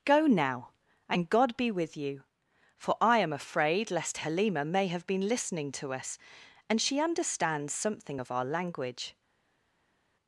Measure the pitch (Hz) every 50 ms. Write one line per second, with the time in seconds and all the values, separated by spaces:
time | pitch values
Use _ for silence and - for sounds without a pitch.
0 | _ - 285 302 320 311 233 170 143 131 127 123 117 - _ _ _ _ _ _
1 | _ - 190 180 170 - - 226 262 254 226 - 247 233 208 180 165 156 - 156
2 | 143 139 139 135 - _ _ _ _ _ _ _ _ _ _ _ - - - -
3 | - 220 240 226 190 160 147 143 - - - 175 151 151 165 202 226 - 185 165
4 | 143 - - - - 156 156 180 214 226 180 143 143 156 175 196 196 180 170 175
5 | 170 - 196 190 196 202 240 247 - - 196 160 147 143 131 - 151 135 131 131
6 | - - - - - - - - - - - - _ - 220 226 - - 269 285
7 | 311 339 339 359 320 - - - 180 160 160 147 143 147 - - - 214 214 -
8 | - - 143 131 123 - 123 123 127 131 151 170 185 175 165 - 135 123 123 -
9 | - - - _ _ _ _ _ _ _ _ _ _ _ _ _ _ _ _ _
10 | _ _ _ _ _